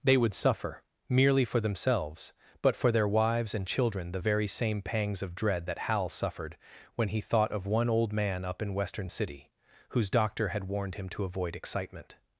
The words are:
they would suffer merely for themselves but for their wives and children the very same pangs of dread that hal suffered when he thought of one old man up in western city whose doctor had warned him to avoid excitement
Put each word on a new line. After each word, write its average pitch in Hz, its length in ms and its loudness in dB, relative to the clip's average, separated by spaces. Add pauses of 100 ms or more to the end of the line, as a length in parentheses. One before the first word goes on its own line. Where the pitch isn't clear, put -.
they 135 140 6
would 117 160 4
suffer - 500 0 (240)
merely 135 380 4
for 120 140 0
themselves 101 720 0 (280)
but 131 140 4
for 123 160 2
their 110 160 2
wives 110 460 2
and 98 140 -2
children 98 440 0
the 92 80 -2
very 107 300 2
same 107 340 -2
pangs 104 400 -2
of 87 140 -6
dread 90 320 0
that 87 140 -4
hal 101 280 -2
suffered 87 480 -4 (400)
when 107 140 0
he 107 100 0
thought 110 320 2
of 95 140 -4
one 113 240 2
old 113 220 2
man 98 320 -2
up 92 180 -4
in 101 120 -4
western 95 360 -2
city 73 420 -4 (400)
whose 110 200 2
doctor 110 380 2
had 95 160 -2
warned 98 320 -4
him 95 140 -6
to - 140 -4
avoid 90 320 -4
excitement - 600 -6 (240)